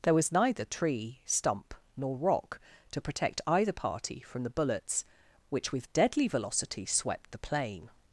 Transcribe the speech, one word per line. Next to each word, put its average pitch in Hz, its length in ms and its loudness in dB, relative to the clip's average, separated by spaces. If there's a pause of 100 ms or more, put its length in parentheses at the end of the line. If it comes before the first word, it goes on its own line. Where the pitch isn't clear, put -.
There 165 100 6
was 160 180 4
neither 208 340 2
tree, 127 600 -2
stump, - 500 -2 (220)
nor 135 180 -2
rock 156 440 0 (320)
to 143 100 -4
protect - 460 -2
either 185 260 4
party 104 480 -6
from 127 220 -8
the 120 60 -2
bullets 123 560 -2 (440)
which - 220 -2
with 127 220 -4
deadly 254 340 4
velocity 104 580 -4
swept - 460 -2
the - 80 -12
plain. 107 500 -4 (240)